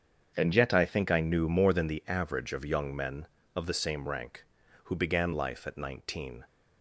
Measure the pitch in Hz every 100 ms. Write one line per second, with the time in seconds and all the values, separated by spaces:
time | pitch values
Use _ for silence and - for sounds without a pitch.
0 | _ _ _ - 82 98 120 95 85 107
1 | 95 85 80 85 80 85 95 87 80 78
2 | - 92 82 67 64 69 71 76 71 69
3 | 67 69 76 _ _ 90 80 - 82 76
4 | 71 69 60 - - _ _ - - 85
5 | 80 87 87 76 67 62 - 73 69 65
6 | - - 67 58 - _ _ _